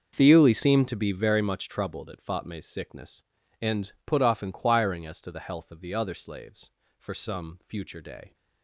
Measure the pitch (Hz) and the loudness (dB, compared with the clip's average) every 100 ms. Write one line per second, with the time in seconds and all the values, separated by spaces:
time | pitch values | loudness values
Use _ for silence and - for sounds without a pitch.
0 | _ - 139 165 143 110 143 139 127 107 | _ 6 8 10 8 6 4 4 2 0
1 | 101 92 107 107 104 95 - - 95 78 | -2 0 2 2 2 -4 -6 -4 -4 -6
2 | 73 - - 92 - 82 - - - 71 | -12 -14 -6 -6 -6 -12 -10 -10 -10 -12
3 | - - _ _ _ _ 110 107 95 _ | -16 -18 _ _ _ _ -4 -2 -6 _
4 | - 147 123 113 98 - 120 117 107 85 | -4 2 2 0 -6 -4 0 2 0 -4
5 | 80 80 - 82 - 87 - 82 90 104 | -10 -12 -12 -12 -10 -10 -12 -14 -8 -6
6 | 104 85 - 71 55 - - _ _ _ | -6 -8 -12 -14 -14 -16 -18 _ _ _
7 | - 95 - 92 82 90 _ 107 98 82 | -12 -10 -6 -8 -8 -14 _ -10 -8 -12
8 | 76 55 50 _ _ _ | -14 -16 -18 _ _ _